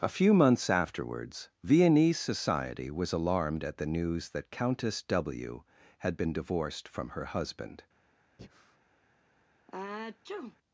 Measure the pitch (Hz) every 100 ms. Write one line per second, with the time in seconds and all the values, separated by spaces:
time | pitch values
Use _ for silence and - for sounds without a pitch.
0 | 95 - 190 202 139 120 - 92 82 -
1 | 60 60 57 - - _ 87 156 175 151
2 | 160 160 - 104 - 78 64 62 65 76
3 | 87 85 85 92 78 78 73 - 76 82
4 | 85 85 - - - - 123 127 113 -
5 | - 92 76 62 60 60 _ _ _ _
6 | 95 85 82 80 78 90 76 71 - -
7 | 67 - 69 95 78 - 55 - _ _
8 | _ _ _ _ - _ _ _ _ _
9 | _ _ _ _ _ _ _ 185 196 208
10 | 226 214 - 403 240 _ _